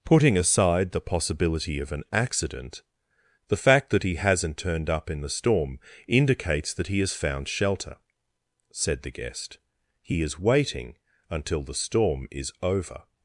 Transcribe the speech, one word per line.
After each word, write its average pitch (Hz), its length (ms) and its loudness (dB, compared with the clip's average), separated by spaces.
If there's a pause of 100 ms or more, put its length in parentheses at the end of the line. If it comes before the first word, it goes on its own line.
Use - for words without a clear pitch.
"Putting 147 340 6
aside 90 540 4
the - 100 -2
possibility 80 760 -2
of 69 120 -6
an 73 200 -6
accident, 87 720 -4 (680)
the 101 100 0
fact 135 340 6
that 98 120 4
he 92 120 0
hasn't 90 420 2
turned 82 320 -4
up 80 220 -2
in 76 100 -6
the 71 80 -6
storm 73 500 0 (300)
indicates 123 680 0
that 82 120 -4
he 98 140 -2
has 95 120 -2
found 71 360 -4
shelter," - 480 -4 (760)
said - 300 -4
the - 80 -10
guest. - 480 -12 (420)
"He 85 220 -2
is 76 160 -4
waiting 92 580 0 (320)
until 78 340 -4
the 73 120 -10
storm 76 560 0
is 69 220 -8 (100)
over." 92 400 -4 (220)